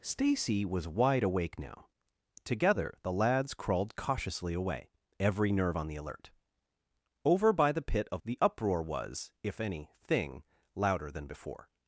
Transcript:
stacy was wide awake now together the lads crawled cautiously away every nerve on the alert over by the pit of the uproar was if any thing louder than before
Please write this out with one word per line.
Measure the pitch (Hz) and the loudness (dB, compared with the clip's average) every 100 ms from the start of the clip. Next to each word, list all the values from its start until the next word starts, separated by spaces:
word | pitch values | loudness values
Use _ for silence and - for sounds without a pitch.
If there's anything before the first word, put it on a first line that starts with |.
stacy | - - 285 285 - 101 | -8 0 2 2 2 0
was | 98 90 82 | 0 -2 -2
wide | 85 127 135 | 2 4 4
awake | 101 92 85 - | 2 0 -2 -6
now | 73 - - _ _ _ _ - | -12 -14 -20 _ _ _ _ -20
together | - - 180 196 76 - | -6 0 2 2 -2 -6
the | 92 | -4
lads | 92 110 131 135 | 2 2 2 -2
crawled | - - 92 104 | -6 0 2 0
cautiously | - - 131 98 - 87 | -4 -4 -2 -4 -6 -4
away | 85 92 64 - _ _ _ | -2 -2 -4 -10 _ _ _
every | 98 101 104 | 0 2 2
nerve | 98 92 | 4 2
on | 80 78 | 0 -4
the | 76 | -6
alert | 73 - - _ _ _ _ _ _ _ _ _ | -8 -12 -18 _ _ _ _ _ _ _ _ _
over | 147 185 220 | 2 4 4
by | 175 147 | 4 2
the | 147 | 2
pit | - 107 - | 0 0 0
of | 90 | -6
the | 113 123 | -6 0
uproar | - - 107 87 | 0 2 0 2
was | 80 69 53 62 - _ | 0 -4 -6 -10 -14 _
if | 104 - | -8 -6
any | 110 80 73 _ | -6 -6 -10 _
thing | - 147 73 64 _ _ _ | -2 -2 -2 -10 _ _ _
louder | 95 101 92 76 | -2 0 0 -4
than | 76 69 | -10 -10
before | 73 - - - _ | -12 -12 -12 -16 _